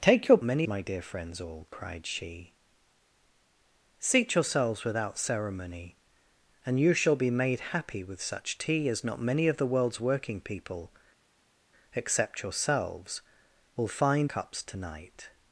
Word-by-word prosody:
"Take 245 -1 +7
your 250 -4 +11
many, 130 +7 +1
my 100 -1 -3
dear 95 0 -6
friends 85 -2 -9
all," 80 -2 -11
cried - - -11
she; 85 +1 -7 1.4
"seat 250 -7 +4
yourselves 125 -9 +2
without 110 -3 -2
ceremony, 90 -6 -4 0.7
and 125 +1 +1
you 170 +5 +6
shall 160 -2 +5
be 130 -2 +1
made 125 0 0
happy 145 - -4
with 95 0 -12
such - - -4
tea 155 -2 0
as 115 +1 -2
not 115 0 -4
many 145 +7 +2
of 155 - +4
the 135 -4 0
world's 125 -3 +1
working 125 -6 -1
people, 90 -4 -10 1.0
except - - 0
yourselves, - - -1 0.6
will 115 -2 -1
find 145 +5 +2
cups 145 - -4
to 95 - -12
night. 85 -5 -12
120 Hz, 145 wpm, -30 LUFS, 95-140 Hz, 1.4 s, your